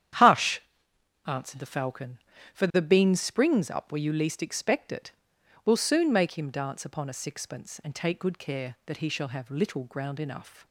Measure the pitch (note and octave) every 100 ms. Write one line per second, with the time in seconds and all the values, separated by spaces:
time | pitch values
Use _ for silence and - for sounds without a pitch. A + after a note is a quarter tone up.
0 | _ - A#3+ - - - _ _ _ _
1 | _ _ - C3 - C3+ C#3 D3 C3 -
2 | B2 B2 _ - - - F#3+ F3+ D#3 F#3+
3 | F#3+ F3+ - - D4+ C4 C#3 C3+ _ D3+
4 | D3 D#3 D#3 - D#3 - - C#4+ - -
5 | - _ _ _ _ _ - A3+ - D#4
6 | E4 G#3+ F3 - C#3+ C#3 C#3 - - -
7 | C#3 B2+ - - - B2+ - - D3+ -
8 | E3+ F3 F#3 F3 - C3+ B2+ B2 - D3
9 | D3+ - C#3 C3 B2 C#3 - C#3+ B2 C#3+
10 | C#3 C#3 D3+ C3 - - _